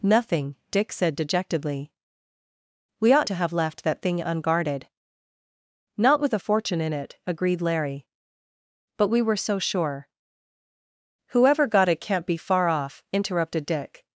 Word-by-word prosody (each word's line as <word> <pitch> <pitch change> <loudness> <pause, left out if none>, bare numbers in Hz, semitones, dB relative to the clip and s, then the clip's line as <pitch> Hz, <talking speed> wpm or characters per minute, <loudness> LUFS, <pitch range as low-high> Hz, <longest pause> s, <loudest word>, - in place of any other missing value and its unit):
"Nothing," 195 - +2 0.2
Dick 205 +1 0
said 165 -5 0
dejectedly. 155 -3 -2 1.1
"We 225 +4 +6
ought 295 -3 +4
to 200 - -2
have 175 -2 -2
left 160 -2 -2
that 155 - -1
thing 175 -2 -1
unguarded." 160 -4 -1 1.1
"Not 270 +7 +5
with 285 -3 0
a 215 - +2
fortune 210 -4 0
in 160 -1 -2
it," 140 -1 -8
agreed 180 0 -1
Larry. 150 -5 -2 0.9
"But 210 - +4
we 235 +3 +3
were 220 -2 +1
so 205 0 -1
sure," 150 -7 -2 1.2
"Whoever 280 +4 +5
got 195 -5 +4
it 165 -2 +2
can't 185 -4 -2
be 170 -1 0
far 185 0 +1
off," 145 -4 -2
interrupted 170 -6 -1
Dick. 155 -4 -5
175 Hz, 145 wpm, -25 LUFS, 160-205 Hz, 1.2 s, We